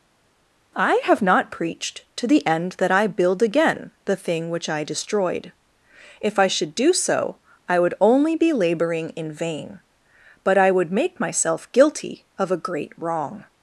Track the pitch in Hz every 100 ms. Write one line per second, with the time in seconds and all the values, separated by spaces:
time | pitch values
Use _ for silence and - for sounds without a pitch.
0 | _ _ _ _ _ _ _ - 202 415
1 | 539 311 190 196 - - 165 - - -
2 | _ - 226 302 - 160 180 - 185 185
3 | 214 170 180 185 226 285 311 - - _
4 | - 190 - 165 165 170 170 156 147 151
5 | - 208 180 - 175 _ _ _ _ -
6 | - - 214 202 190 - 160 185 285 359
7 | - 139 - - _ _ - 180 175 -
8 | 202 262 311 320 330 277 170 170 170 165
9 | 160 - 160 151 170 147 - 196 _ _
10 | _ _ - _ 196 190 190 185 165 196
11 | 359 - 165 175 165 165 - 233 294 294
12 | - - _ - 185 180 175 165 - -
13 | 165 165 135 104 - _